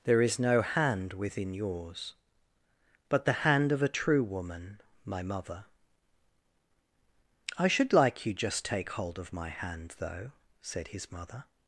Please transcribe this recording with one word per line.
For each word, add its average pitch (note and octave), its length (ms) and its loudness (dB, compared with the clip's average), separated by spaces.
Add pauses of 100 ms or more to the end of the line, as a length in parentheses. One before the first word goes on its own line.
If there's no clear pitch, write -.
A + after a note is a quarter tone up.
There A#2 180 6
is A#2 180 2
no B2 220 4
hand G2+ 520 0
within F#2+ 400 -4
yours F2 600 -6 (960)
but C#3 140 2
the - 180 2
hand C#3+ 300 4
of C#3 100 2
a C#3 60 2
true D3 340 2
woman, F#2 560 -8 (240)
my F#2+ 180 -4
mother.' F#2+ 440 -6 (1900)
'I F3+ 100 4
should C4 260 4
like C#3 320 6
you A2 80 0
just - 300 -2
take F#2+ 280 -2
hold F2+ 280 -4
of F2 160 -10
my E2+ 160 -6
hand E2 480 -8
though,' E2+ 360 -8 (280)
said - 280 -8
his - 220 -10
mother. F#2+ 340 -12 (220)